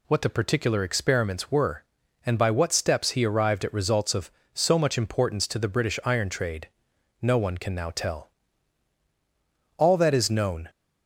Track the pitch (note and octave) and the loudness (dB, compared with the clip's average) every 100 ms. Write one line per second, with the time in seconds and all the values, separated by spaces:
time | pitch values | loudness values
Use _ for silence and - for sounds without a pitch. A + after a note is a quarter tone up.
0 | _ D3 - - G#2+ D3 B2+ G#2+ F#2 - | _ -2 0 -2 -2 0 0 0 0 -2
1 | - B2+ G#2+ F#2 - D3 A#2 D2 _ _ | 0 2 0 -4 -2 0 0 -4 _ _
2 | _ _ - A2+ A2+ A2 E3 - - B2+ | _ _ -4 2 2 4 2 2 2 0
3 | - B2+ A2+ G#2+ G#2+ G#2 - G#2+ F#2+ G#2+ | 0 0 0 2 0 0 -2 -2 0 0
4 | - G2+ - _ _ - - E3 D3 - | 0 -4 -6 _ _ -6 2 2 2 -2
5 | A2+ - B2 G#2 - A2 G#2+ A#2+ A2 - | -2 0 0 -2 -4 -2 -2 0 -2 -2
6 | B2 B2 G2 - F2 D#2+ - _ _ _ | -2 -2 -2 -4 -6 -6 -14 _ _ _
7 | _ _ A#2 B2 G2 F2+ - F2+ E2+ - | _ _ 0 2 0 -4 -6 -6 -6 -4
8 | F#2+ D#2 - _ _ _ _ _ _ _ | -6 -6 -12 _ _ _ _ _ _ _
9 | _ _ _ _ _ _ _ - D#3+ F#3 | _ _ _ _ _ _ _ 2 2 6
10 | D#3+ C3+ A2+ A2 G2+ E2 E2 _ _ _ | 4 4 2 0 0 -4 -12 _ _ _